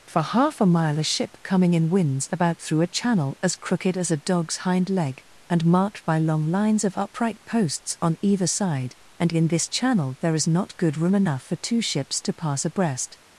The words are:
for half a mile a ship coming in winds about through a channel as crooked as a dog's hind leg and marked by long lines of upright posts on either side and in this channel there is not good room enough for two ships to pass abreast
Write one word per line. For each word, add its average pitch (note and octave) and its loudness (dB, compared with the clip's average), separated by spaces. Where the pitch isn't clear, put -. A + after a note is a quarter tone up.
for - 0
half B3+ 0
a A3+ 4
mile E3 2
a D#3 -2
ship - -4
coming F#3 2
in E3 2
winds D3 0
about E3+ 0
through D#3 0
a F3 2
channel F3 -2
as F#3 0
crooked F3+ -2
as F3+ -2
a D#3+ 0
dog's E3+ -2
hind F#3 0
leg D#3+ -2
and E3+ 2
marked F#3 2
by D#3+ 0
long D#3 0
lines G#3 0
of F#3+ -2
upright A3 -6
posts - -2
on E3 0
either G3 2
side C#3+ -2
and E3+ 2
in E3 2
this E3 0
channel F3+ 0
there E3 0
is D#3 0
not E3 0
good D#3 0
room F3+ 2
enough E3+ 0
for - -6
two A#3 -2
ships - -4
to G3 -2
pass C#3+ -4
abreast D#3+ -4